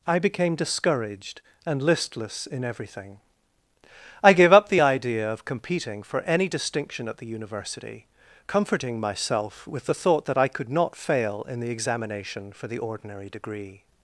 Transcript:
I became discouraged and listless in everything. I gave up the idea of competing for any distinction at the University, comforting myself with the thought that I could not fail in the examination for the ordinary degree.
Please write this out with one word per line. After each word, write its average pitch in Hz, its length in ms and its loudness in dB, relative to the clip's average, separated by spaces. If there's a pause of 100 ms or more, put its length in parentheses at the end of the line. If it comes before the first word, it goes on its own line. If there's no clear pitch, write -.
I 175 120 2
became 175 360 0
discouraged 117 840 -2 (240)
and 143 160 -2
listless 139 680 -2
in 127 160 -6
everything. 101 540 -10 (1040)
I 202 100 12
gave 175 200 8
up 208 160 8
the 180 120 4
idea 120 500 2
of 110 160 -6
competing 120 560 -6
for 127 200 -4
any 180 260 0
distinction 143 600 -6
at 110 100 -8
the 117 80 -14
University, 110 840 -10 (400)
comforting 143 520 0
myself 107 680 -2
with 131 180 -8
the 147 80 0
thought 156 320 2
that 139 120 0
I 135 100 4
could 117 220 -8
not 160 260 0
fail 110 520 -2
in 123 120 -8
the 117 100 -4
examination 110 840 -6
for 110 160 -14
the 117 100 -8
ordinary 104 520 -10
degree. 101 540 -12 (200)